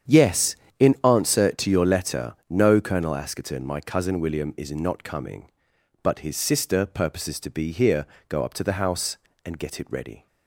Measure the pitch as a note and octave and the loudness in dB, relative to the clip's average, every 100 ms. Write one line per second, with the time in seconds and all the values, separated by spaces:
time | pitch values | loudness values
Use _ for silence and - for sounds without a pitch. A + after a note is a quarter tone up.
0 | - D3+ B2 - - - _ _ C3+ C3+ | 6 6 6 2 -4 -6 _ _ 4 6
1 | B2+ A#2 F#2 - G2+ - G2 F#2+ F2+ F#2 | 4 4 4 2 2 0 0 2 4 2
2 | - B1+ A#1+ - _ F2 G#2+ G#2+ - F#2 | 0 -6 -8 -12 _ 4 6 6 2 -2
3 | E2 C#2+ D2 - - C2+ C2+ C#2+ - F#2 | -2 -4 -8 -12 -8 -8 -6 -8 -4 -4
4 | F2+ F#2 D#2+ D#2 D2 - C#2+ D2+ E2+ - | -2 -2 -2 -2 -6 -8 -10 -4 -4 -6
5 | - D2+ A#1 G1+ - _ _ _ _ _ | -8 -10 -10 -14 -20 _ _ _ _ _
6 | F#2 - D#2 - - C#3+ - F#2 G2 - | -2 -2 -8 -6 -2 -2 0 -2 -2 -2
7 | E2 - - C#2+ - D#2+ D#2+ E2 B2 D2+ | -4 -4 -10 -10 -8 -6 -6 0 2 2
8 | C#2+ - _ D2+ B1 - F#2 F#2+ F#2+ F2 | -4 -18 _ -4 -4 -4 -4 -2 -2 -2
9 | - - _ _ - E2 C#2+ - - B1+ | -6 -10 _ _ -12 -10 -10 -10 -10 -10
10 | B1 G#1 _ _ | -10 -18 _ _